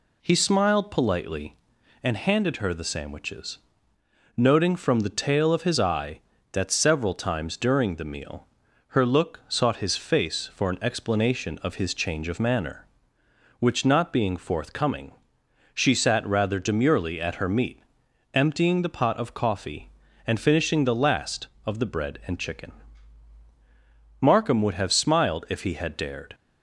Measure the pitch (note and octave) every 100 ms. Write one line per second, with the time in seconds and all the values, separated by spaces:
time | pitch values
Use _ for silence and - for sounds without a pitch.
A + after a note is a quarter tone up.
0 | _ _ - F3 - G3 G3+ G#3 G3+ -
1 | A#2 F2+ - D#2 D2+ _ _ _ _ _
2 | B2 A2 - G#3+ F#3 C3 G2 E2 E2 E2
3 | D2 D2+ - - - - _ _ _ _
4 | _ _ _ - B2+ D#3 F3 F3 - A#2+
5 | G2+ - - C#3+ D#3+ E3 F3+ D3 F#2 D#2
6 | D2 - _ _ _ F#2+ F#2 - D3+ D#3
7 | G#2+ F2 F#2+ D#2+ D#2+ - A#2+ C#3 A2 D#2+
8 | D#2 C#2+ - - _ _ _ _ _ C#3
9 | B2 C#3 E3+ - _ - A#2+ G#2+ F#2+ -
10 | - D#3 D#2+ - - - F#2+ F#2 A#2 -
11 | - A2 A2+ B2 F#2 D#2 F2+ - F#2 -
12 | - D#2 D#2+ E2 A#2 B2 D2+ - - _
13 | _ _ _ _ _ _ A#2+ - C3 D3
14 | E3+ C3 G2 F2+ - E2 D#2 - D3 C#2+
15 | C#2 - _ _ _ _ _ - C#3 A#2+
16 | C3 A2 G2+ G2+ G2+ F#2+ G2+ G#2+ C3+ C#3
17 | E2 E2+ E2+ - F#2 A2 A2+ - _ _
18 | _ _ _ C3+ D3 D#3 E3+ F3+ F3 -
19 | A#2 - A#2+ - A#2 G2+ D#2+ C#2+ - -
20 | _ _ - A2 - D#3 D#3+ D#3 B2+ A#2
21 | C#3+ F#2 - - - _ - G#2+ A#2 D#2+
22 | D2 C#2+ - F2+ - D#2 - - - -
23 | - - - - - _ _ _ _ _
24 | _ - C3+ G3+ A3 A#2 G#2 F#2 F#2+ -
25 | - D#3+ B2+ D#2 - F2+ G2 E2 E2 D2+
26 | D2 C#2 C#2+ - _ _